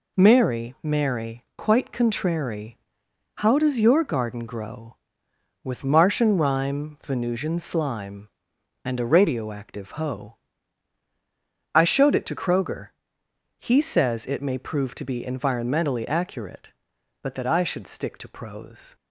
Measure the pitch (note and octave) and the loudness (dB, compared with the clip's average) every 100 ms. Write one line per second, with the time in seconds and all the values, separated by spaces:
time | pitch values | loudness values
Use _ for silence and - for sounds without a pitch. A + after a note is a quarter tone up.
0 | _ - G3 B3+ F3 A#2 A#2 - D3+ D3+ | _ 4 6 8 4 0 -6 -8 -2 0
1 | C#3+ B2 A2+ A#2 _ - - A3+ A#3+ - | 0 -2 -4 -10 _ -8 2 2 0 0
2 | A#3 - F3+ E3 C3 G#2 A2 - _ _ | 0 2 -2 0 -2 -4 -8 -16 _ _
3 | _ _ _ - G#3+ C#4 D4+ B3+ A3 D4 | _ _ _ 0 2 4 2 4 4 4
4 | D4 D3 A#2+ A#2+ A2+ A#2 A2 A2 A2+ - | 2 -2 -2 -4 -6 -6 -8 -10 -16 -20
5 | _ _ _ _ _ _ C3 B2+ C3+ D#3 | _ _ _ _ _ _ -8 -4 2 4
6 | F#3 - A3+ F#3+ C#3+ C3+ C#3 C#3+ D3+ D3+ | 4 4 2 4 2 0 -2 -4 -8 -12
7 | - B2+ A#2+ A#2 D3+ E3+ - E3 D3 A2+ | -6 -2 -2 -4 -4 -4 -2 -2 -2 -4
8 | G2 G2+ G#2 _ _ _ _ _ B2+ B2+ | -6 -12 -16 _ _ _ _ _ -6 -4
9 | A#2 D#3+ F#3+ A#2 G#2+ G#2 G2+ G#2 G2 - | 4 4 4 0 -6 -10 -10 -12 -10 -6
10 | D#3 G#2+ G#2+ _ _ _ _ _ _ _ | -6 -6 -10 _ _ _ _ _ _ _
11 | _ _ _ _ _ _ _ D#3 E3+ - | _ _ _ _ _ _ _ 4 4 4
12 | C#4+ G#3+ - D3 - F#3 D#3+ F#2 - _ | 4 4 -2 -6 0 0 -2 -8 -10 _
13 | _ _ _ _ _ _ - B3+ - F3 | _ _ _ _ _ _ 0 0 2 0
14 | C3 A#2 - C#3 C#3 C3 - D3 C3 - | 2 -2 -4 -4 -2 -4 -4 -2 -2 -4
15 | C3+ B2 A#2 B2+ C#3 B2 A#2+ D3 D#3 B2 | -6 -4 -4 -2 -2 -2 0 0 0 -2
16 | A2+ D#3+ F3+ - G#2 - - _ _ _ | -2 -2 -2 -8 -10 -12 -20 _ _ _
17 | _ _ C3 - B2 E3 F3 C3+ - - | _ _ -8 -4 0 0 0 -6 -12 -8
18 | B2 - - - A2 G#2 A2 A2+ - - | -8 -8 -16 -12 -12 -12 -14 -18 -20 -20
19 | _ | _